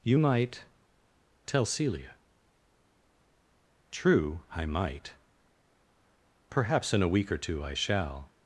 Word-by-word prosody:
You 125 +4 +5
might 125 -5 +3 0.8
tell - - +2
Celia." 65 - -2 1.8
True, 75 +3 +3
I 85 -1 -4
might.... 75 - -4 1.3
Perhaps - - +1
in 100 - +4
a 90 - +3
week 100 +2 +1
or - - 0
two 80 -4 -5
I 70 -1 -7
shall. 70 -4 -2
85 Hz, 105 wpm, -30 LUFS, 75-105 Hz, 1.8 s, You